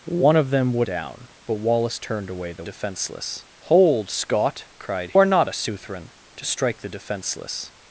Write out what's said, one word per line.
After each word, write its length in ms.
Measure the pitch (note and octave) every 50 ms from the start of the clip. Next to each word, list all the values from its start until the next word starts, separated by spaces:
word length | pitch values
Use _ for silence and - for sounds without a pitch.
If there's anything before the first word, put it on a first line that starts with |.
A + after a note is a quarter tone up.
| _
One 300 | - F3 E3+ C3 D3 D#3+
of 140 | D#3+ C#3+ C3
them 240 | C3+ C3+ B2+ B2+ A#2+
would 140 | A#2+
down, 460 | A#2 G#2+ F2+ E2+ D#2+ C2+ A#1 - A#2+ - - - -
but 80 | - A2
Wallace 440 | G#2 G#2+ A2+ A#2 A#2 A#2 A#2+ - -
turned 320 | - - A2+ G#2+ G2+ F#2+
away 220 | F#2 F2+ F2+ F2
the 120 | E2+ E2+
defenseless. 840 | F2 F#2+ G2 - - G2+ F#2 - - - - - - - - - - - - -
"Hold, 480 | - - D#3+ F#3 F#3+ E3+ C#3 A2+ G#2 -
Scot!" 560 | - - - - B2 G#2+ A2+ C#3+ - - - - - -
cried 340 | - - G2+ F#2 F2+ F2+ -
are 80 | G3 G3
not 240 | G3 F#3+ F3+ D#3+ -
a 40 | F#2+
Southron, 580 | - - - G#2 F#2+ - - G2 F2+ D#2+ - - - - - -
to 80 | - -
strike 360 | - - - C#3 B2 A2 -
the 80 | - G2
defenseless. 840 | F#2+ G2 - - G#2 G2 F#2+ - - - - - - - - - - - - -